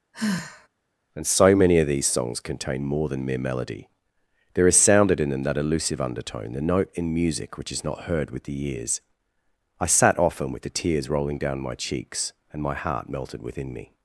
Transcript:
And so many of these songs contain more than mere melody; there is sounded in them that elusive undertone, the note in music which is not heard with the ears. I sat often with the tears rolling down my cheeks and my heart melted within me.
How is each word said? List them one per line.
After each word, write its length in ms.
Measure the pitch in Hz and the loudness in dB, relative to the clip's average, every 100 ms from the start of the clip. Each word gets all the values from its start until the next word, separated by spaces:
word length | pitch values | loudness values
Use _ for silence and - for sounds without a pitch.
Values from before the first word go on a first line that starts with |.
| _ - 214 175 - - _ _ _ _ _ | _ -6 -4 -4 -8 -20 _ _ _ _ _
And 120 | 80 76 | -8 -2
so 280 | - 95 | 6 8
many 240 | 98 90 85 | 8 6 6
of 80 | 73 | 4
these 200 | 69 69 | 0 -2
songs 320 | - 60 60 | -2 -4 -8
contain 460 | - 64 - 67 | -8 -8 -6 -4
more 240 | 69 73 76 | -4 -2 -2
than 160 | 67 | -4
mere 120 | 65 64 | -4 -4
melody; 520 | 65 64 60 52 - _ _ _ _ _ _ | -4 -4 -6 -10 -16 _ _ _ _ _ _
there 140 | - 90 | 4 6
is 100 | - | 6
sounded 420 | - 104 101 82 | 6 6 6 2
in 100 | 73 | 0
them 140 | 67 | -2
that 140 | 69 71 | -2 -2
elusive 420 | 76 80 - 69 | 0 -2 -2 -4
undertone, 540 | 65 58 - 58 53 | -4 -6 -10 -10 -8
the 80 | 64 | -4
note 280 | 78 92 - | 0 0 0
in 200 | - 85 | -4 -2
music 440 | 82 85 76 - - | 0 0 -2 -8 -12
which 140 | - | -10
is 120 | 67 | -6
not 200 | 78 - | -6 -8
heard 280 | - 82 71 | -4 -4 -2
with 140 | 65 | -8
the 240 | - 69 71 | -8 -6 -6
ears. 320 | 62 58 - _ _ _ _ _ _ _ _ | -6 -6 -6 _ _ _ _ _ _ _ _
I 100 | 87 | 0
sat 300 | - 117 - | 6 6 6
often 360 | 85 - 69 | 2 0 -6
with 80 | 60 | -6
the 160 | - - | -8 -4
tears 320 | 90 78 65 | 0 0 0
rolling 280 | 73 71 71 | -2 -2 -4
down 220 | 71 67 | -4 -4
my 160 | 65 | -6
cheeks 560 | 60 - 69 - - - _ _ | -8 -6 -6 -6 -8 -8 _ _
and 100 | 76 | -6
my 120 | 73 | -4
heart 340 | 69 - 62 50 | -4 -4 -4 -6
melted 320 | 67 64 62 | -8 -8 -10
within 320 | 60 71 67 | -10 -8 -8
me. 180 | 60 - _ | -10 -14 _